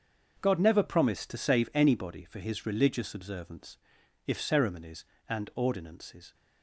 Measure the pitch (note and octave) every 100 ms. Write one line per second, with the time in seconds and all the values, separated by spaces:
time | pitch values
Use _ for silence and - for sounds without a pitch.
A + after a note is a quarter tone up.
0 | _ _ _ _ G3 F3 G#3 G#3 - E3+
1 | C3 G2+ - A#2+ - B2 A#2 D3 D3 A#2
2 | F2 D#2+ D#2+ G2+ F#2+ G#2+ A2+ G#2 C3+ -
3 | G#2 G#2 F#2 F#2+ E2+ E2 - - _ _
4 | _ _ - A#2+ - D3+ A2+ F2 E2 E2
5 | _ _ _ A2 G#2 - B2+ G2+ D#2+ E2
6 | - F2+ - _ _ _